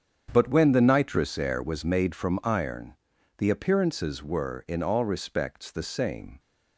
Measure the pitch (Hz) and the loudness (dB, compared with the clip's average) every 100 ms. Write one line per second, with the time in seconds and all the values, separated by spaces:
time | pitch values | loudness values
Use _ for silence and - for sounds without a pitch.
0 | _ _ - 120 120 147 156 127 123 139 | _ _ 0 2 4 4 6 6 6 6
1 | 139 92 71 - 67 64 65 78 80 92 | 2 -2 -2 -2 -2 -2 -4 -4 0 0
2 | 92 - 92 92 117 104 71 60 60 - | 0 -2 -4 -2 -2 -2 -4 -8 -14 -18
3 | _ _ _ _ 101 98 - 196 180 - | _ _ _ _ 0 0 2 2 2 0
4 | 80 69 73 85 67 64 - 85 85 110 | -6 -6 -4 -4 -4 -8 -6 -4 0 0
5 | 113 87 - 87 67 _ - 82 - - | -2 -4 -4 -4 -4 _ -12 -8 -8 -4
6 | 117 57 50 - _ _ _ | -4 -6 -14 -18 _ _ _